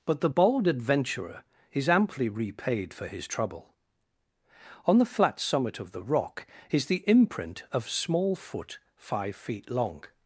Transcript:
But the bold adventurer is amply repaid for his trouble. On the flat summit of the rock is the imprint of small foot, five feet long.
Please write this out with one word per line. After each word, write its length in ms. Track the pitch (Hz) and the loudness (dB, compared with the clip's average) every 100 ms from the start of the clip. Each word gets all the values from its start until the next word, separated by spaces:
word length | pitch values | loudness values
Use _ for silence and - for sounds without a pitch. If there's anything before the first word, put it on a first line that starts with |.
But 160 | - 147 | -2 0
the 80 | 165 | 2
bold 400 | 151 196 269 180 | 4 4 4 2
adventurer 760 | 131 117 143 131 - 85 - _ _ _ | 0 2 0 0 -6 -8 -12 _ _ _
is 160 | 143 139 | -2 2
amply 400 | 175 208 - 117 | 4 2 0 -2
repaid 640 | 107 107 - - 113 90 | -2 -6 -4 -2 -2 -4
for 140 | - 98 | -10 -10
his 200 | 92 | -10
trouble. 500 | - - 107 80 - _ _ _ _ _ _ _ _ _ - - | -8 -4 -4 -6 -18 _ _ _ _ _ _ _ _ _ -20 -4
On 140 | - 220 | 4 4
the 60 | |
flat 340 | 240 - 175 - | 4 2 2 2
summit 400 | - 143 117 - | -2 0 0 -6
of 120 | 95 | -12
the 120 | 92 | -10
rock 440 | 95 143 - - - - - | -2 -2 -2 -12 -16 -20 -2
is 140 | 151 | -2
the 180 | - 185 - | 0 -2 6
imprint 540 | 233 240 - 82 - - | 6 6 2 -10 -12 -6
of 180 | 127 - | -6 -4
small 460 | - - 165 190 | -6 -2 -2 0
foot, 440 | 190 - 101 - - _ | -4 -6 -10 -10 -16 _
five 400 | _ - 107 101 | _ -6 -6 -4
feet 340 | 98 - 104 - | -8 -8 -8 -4
long. 360 | 120 113 80 - _ | -2 -2 -4 -18 _